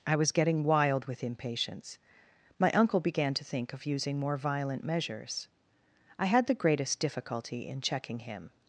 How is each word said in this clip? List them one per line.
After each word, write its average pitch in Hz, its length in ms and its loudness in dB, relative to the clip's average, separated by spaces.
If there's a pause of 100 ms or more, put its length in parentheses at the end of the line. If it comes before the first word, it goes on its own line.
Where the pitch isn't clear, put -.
I 151 100 2
was 151 160 2
getting 160 320 4
wild 143 420 4
with 127 200 -8
impatience. 120 720 -6 (600)
My 185 140 4
uncle 220 280 4
began 151 340 0
to - 100 -4
think 123 280 -4
of 135 140 -10
using 143 320 -2
more 143 180 0
violent 139 480 -2
measures. 151 640 -4 (680)
I 190 80 0
had 240 200 4
the 269 80 2
greatest 151 460 2
difficulty 123 680 -4
in 131 140 -8
checking 123 400 -4
him. 104 300 -12 (180)